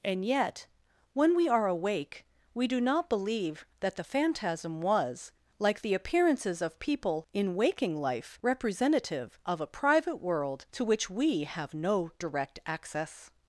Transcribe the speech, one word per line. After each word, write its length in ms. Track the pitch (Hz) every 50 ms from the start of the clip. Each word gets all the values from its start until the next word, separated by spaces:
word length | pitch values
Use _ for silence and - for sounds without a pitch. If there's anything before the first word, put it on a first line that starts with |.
| -
And 220 | 202 190 185 190
yet, 400 | 226 262 277 220 175 - - - _ _ _ _ _ _ _ _ _ _
when 220 | 262 302 330 349
we 120 | 349 339
are 200 | 302 240 226 214
awake, 580 | 196 180 165 170 202 208 160 147 _ - - - _ _ _ _ _ _
we 140 | 233 254
do 140 | 233 254 247
not 280 | 240 247 277 330 349 -
believe 560 | 233 202 190 208 226 226 185 160 151 - - _ _ _
that 160 | - 190 -
the 60 | -
phantasm 760 | 170 - - 277 302 330 302 - 220 175 165 160 - 165 160 160
was, 520 | 165 185 214 202 151 123 123 - - - _ _ _ _ _
like 240 | _ 208 208 208 -
the 120 | - 214 196
appearances 680 | 185 - - - 349 349 339 277 - - 202 170 170
of 180 | 180 165 - _
people 460 | - - 294 277 - 196 156 156 160 _ -
in 200 | 202 202 190 175
waking 440 | 185 226 320 392 - 269 185 156
life, 420 | 151 143 131 127 117 - - - -
representative 960 | - 247 262 254 - 226 185 - 247 285 311 254 - - 170 135 123 104 - _ _
of 160 | - 180 160
a 80 | 156
private 540 | - - - - 285 302 320 311 349 - -
world 440 | - 180 170 151 143 139 135 - - _
to 140 | - - 247
which 240 | 214 214 214 - -
we 340 | 185 220 285 320 254 160 147
have 300 | - - 175 151 - -
no 380 | 156 160 185 214 190 170 160 _
direct 420 | _ 175 160 139 143 135 - _ - _
access. 640 | - 160 160 - - - 151 160 - - - - - _ _ _